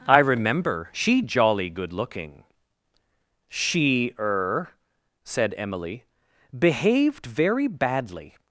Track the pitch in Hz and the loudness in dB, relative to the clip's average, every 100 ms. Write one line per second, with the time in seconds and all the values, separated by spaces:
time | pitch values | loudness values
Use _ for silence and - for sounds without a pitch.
0 | - 139 135 123 110 143 175 85 82 - | 6 6 6 2 2 0 -2 -4 -8 -4
1 | - 254 - 127 110 101 92 82 90 87 | 2 2 2 4 4 4 -2 -6 -6 -6
2 | 123 101 78 69 _ _ _ _ _ _ | -6 -8 -12 -16 _ _ _ _ _ _
3 | _ _ _ _ _ - - 175 143 127 | _ _ _ _ _ -6 -2 0 2 2
4 | 120 - 107 98 92 131 180 _ _ _ | -2 -4 -2 -2 -2 -4 -6 _ _ _
5 | _ _ - - 107 - 101 95 85 117 | _ _ -8 -2 -2 -2 -8 -6 -8 -10
6 | _ _ _ _ _ 127 170 113 196 254 | _ _ _ _ _ 0 2 2 2 2
7 | 294 277 131 113 170 247 285 160 127 131 | 0 -2 -8 -2 0 0 -4 -2 -2 -2
8 | 117 87 78 _ _ | -4 -12 -14 _ _